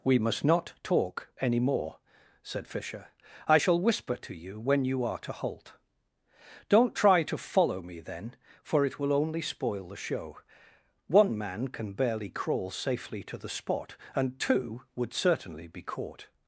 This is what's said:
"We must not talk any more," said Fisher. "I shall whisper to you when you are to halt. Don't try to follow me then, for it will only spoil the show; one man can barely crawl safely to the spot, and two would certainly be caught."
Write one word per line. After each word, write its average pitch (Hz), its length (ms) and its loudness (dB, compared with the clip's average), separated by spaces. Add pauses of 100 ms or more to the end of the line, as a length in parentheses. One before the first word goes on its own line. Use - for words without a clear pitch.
"We 131 140 6
must 110 260 0
not 160 300 2 (100)
talk 110 460 0 (100)
any 120 200 0
more," 120 400 -2 (420)
said - 260 -8
Fisher. - 420 -8 (380)
"I 156 120 6
shall 175 220 4
whisper 185 360 0
to - 180 -12
you 92 260 -10
when 131 260 2
you 131 180 0
are 104 160 -2
to - 140 -8
halt. - 400 -8 (960)
Don't 226 260 6
try 185 280 6
to 147 140 -4
follow 127 440 2
me 87 180 -10
then, 90 360 -8 (280)
for 143 220 2
it 131 120 -2
will 143 140 -2
only 156 300 0
spoil 101 480 -4
the 92 80 -12
show; 90 420 -6 (680)
one 180 300 6
man 104 300 -4
can 107 260 -6
barely 110 360 -2
crawl 110 420 -4
safely 117 520 -6
to - 140 -10
the 101 120 -10
spot, - 480 -6 (180)
and 135 240 -2
two 117 440 -2 (120)
would 120 180 -2
certainly 87 540 -2
be 87 140 -14
caught." - 480 -8 (180)